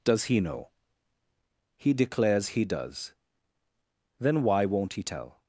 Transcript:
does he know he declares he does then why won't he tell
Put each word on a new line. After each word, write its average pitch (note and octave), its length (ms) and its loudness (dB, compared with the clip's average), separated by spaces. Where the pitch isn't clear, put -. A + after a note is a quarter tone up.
does A2+ 220 2
he A#2+ 160 2
know D2 300 -4
he - 180 0
declares A2 560 2
he A2 160 0
does C#2+ 480 -8
then C#3+ 240 0
why G2+ 220 4
won't G2 280 -2
he G#2 120 -8
tell B1+ 460 -12